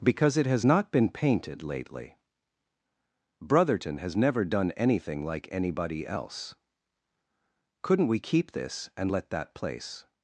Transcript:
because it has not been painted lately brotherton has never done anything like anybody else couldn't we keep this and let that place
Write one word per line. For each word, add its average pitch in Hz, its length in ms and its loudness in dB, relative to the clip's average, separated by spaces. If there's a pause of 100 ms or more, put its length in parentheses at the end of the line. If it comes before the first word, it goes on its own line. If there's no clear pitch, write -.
because 131 340 4
it 151 80 2
has 127 200 2
not 160 280 4
been 117 180 4
painted 104 540 0
lately 65 540 -8 (1200)
brotherton 127 580 2
has 85 160 -6
never 117 300 2
done 95 280 0
anything 87 520 0
like 80 260 -6
anybody 85 560 -4
else - 480 -10 (1300)
couldn't 185 240 2
we 113 120 2
keep 165 340 0
this - 460 -8
and 95 140 -2
let 95 200 -2
that 78 240 -6
place - 520 -10 (180)